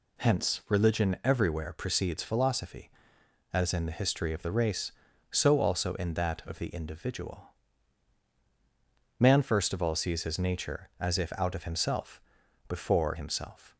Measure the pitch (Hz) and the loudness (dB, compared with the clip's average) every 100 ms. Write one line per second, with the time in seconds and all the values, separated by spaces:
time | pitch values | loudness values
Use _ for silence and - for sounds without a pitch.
0 | _ _ 120 92 - - _ 101 110 110 | _ _ 2 2 0 -6 _ 4 4 4
1 | 98 92 127 127 92 80 76 - 92 - | 0 2 0 2 2 0 -6 -6 -4 0
2 | 92 80 - 117 131 123 - 65 - _ | 0 -2 -2 0 0 -2 -8 -14 -16 _
3 | _ _ _ _ _ 87 90 87 82 82 | _ _ _ _ _ 0 0 0 -2 -4
4 | 98 - 80 78 85 107 113 92 - _ | -4 -2 -4 -2 -2 0 0 -2 -8 _
5 | _ _ _ - 143 147 95 90 95 - | _ _ _ 2 4 6 4 0 -2 -2
6 | 87 82 85 82 - 87 85 82 78 82 | -2 0 -2 -4 -10 -8 -6 -6 -8 -6
7 | 127 - 80 95 - _ _ _ _ _ | -8 -6 -10 -12 -20 _ _ _ _ _
8 | _ _ _ _ _ _ _ _ _ _ | _ _ _ _ _ _ _ _ _ _
9 | _ _ 123 139 139 107 - 87 85 80 | _ _ 6 6 4 0 0 -2 0 0
10 | - 85 82 80 92 90 - 71 - _ | -2 -2 -4 -2 -2 -2 -4 -8 -12 _
11 | 90 87 82 - 92 87 - 85 - 123 | -2 -2 -2 -2 -4 -2 -6 -4 -2 -2
12 | - - _ _ _ _ _ 87 - 92 | -6 -20 _ _ _ _ _ -8 2 4
13 | 76 78 73 - - - - | 4 -2 -6 -6 -8 -14 -20